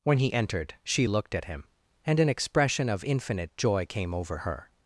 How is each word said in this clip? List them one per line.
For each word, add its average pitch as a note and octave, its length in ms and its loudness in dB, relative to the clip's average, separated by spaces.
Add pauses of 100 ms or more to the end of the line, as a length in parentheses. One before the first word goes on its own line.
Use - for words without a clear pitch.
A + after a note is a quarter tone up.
When D3 140 4
he C3 160 2
entered, G#2 400 -2 (120)
she B2 240 2
looked G#2 260 0
at F2 120 -4
him, D2+ 200 -10 (400)
and D#3 140 2
an D#3 100 6
expression C#3 580 0
of G2+ 160 -2
infinite A2+ 540 -2
joy G2 300 0
came F2+ 260 -4
over E2+ 260 -4
her. - 300 -8 (160)